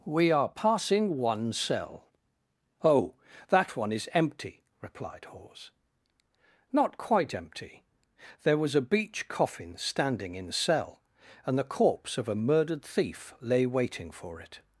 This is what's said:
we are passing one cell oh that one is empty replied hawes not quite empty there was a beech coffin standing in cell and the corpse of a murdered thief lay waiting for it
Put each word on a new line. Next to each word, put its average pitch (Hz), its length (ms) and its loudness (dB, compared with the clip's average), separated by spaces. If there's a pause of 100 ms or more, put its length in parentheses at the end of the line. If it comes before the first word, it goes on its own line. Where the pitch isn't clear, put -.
we 165 260 4
are 139 180 4
passing 208 680 2
one 113 360 0
cell - 540 -4 (760)
oh 135 320 4 (340)
that 185 280 4
one 107 140 -2
is 110 220 -4
empty 156 500 -2 (180)
replied - 440 -12
hawes - 460 -20 (1000)
not 269 260 0
quite 190 380 2
empty - 480 -12 (600)
there 151 140 4
was 151 160 -2
a 143 80 4
beech 202 460 -2
coffin 87 500 -4
standing 101 580 -4
in 92 160 -10
cell - 500 -2 (440)
and 131 140 0
the 135 40 -2
corpse - 540 0
of 123 100 -4
a 107 80 -2
murdered 151 480 0
thief - 580 -4
lay 127 240 2
waiting 123 440 -4
for 82 320 -14
it - 200 -18 (200)